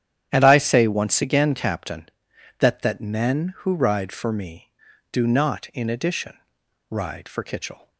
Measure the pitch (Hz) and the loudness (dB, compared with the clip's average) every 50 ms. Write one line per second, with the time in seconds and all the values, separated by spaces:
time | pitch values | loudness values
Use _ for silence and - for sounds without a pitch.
0 | _ _ _ _ _ _ - 139 135 135 143 147 - - - 123 117 110 101 104 | _ _ _ _ _ _ 2 6 8 8 8 8 6 4 4 4 4 4 2 0
1 | 107 107 - - 139 135 143 139 147 151 135 - - 107 85 - - - 85 80 | 0 0 0 0 0 0 0 2 2 0 -2 -2 -2 -4 -4 -4 -8 -10 -12 -12
2 | 82 - _ _ _ _ _ _ - - _ _ - 123 - _ - 113 101 - | -12 -20 _ _ _ _ _ _ -20 -20 _ _ 2 2 2 _ -4 -4 -4 -2
3 | 104 104 107 110 117 123 135 151 165 185 185 - - 190 185 165 135 107 104 101 | -6 -6 -4 -2 0 0 0 -2 -4 -6 -8 -6 -4 -4 -2 0 0 0 0 -2
4 | 98 95 - - - 117 110 104 95 85 82 85 _ _ _ _ _ - _ _ | -4 -8 -8 -6 -6 -4 -4 -4 -6 -10 -12 -16 _ _ _ _ _ -20 _ _
5 | _ _ - 127 117 120 120 135 151 147 113 - - - _ 127 117 113 117 123 | _ _ -2 -2 0 2 2 2 0 0 -4 -6 -12 -12 _ -6 -6 -6 -4 -4
6 | - 175 170 - - - - _ _ _ _ _ _ _ _ _ _ _ 110 104 | -4 -4 -4 -6 -10 -12 -16 _ _ _ _ _ _ _ _ _ _ _ -6 -6
7 | 92 82 76 85 87 - - - 107 - - 87 - - - - - _ _ | -6 -6 -8 -12 -16 -10 -10 -10 -8 -6 -10 -10 -10 -12 -14 -16 -20 _ _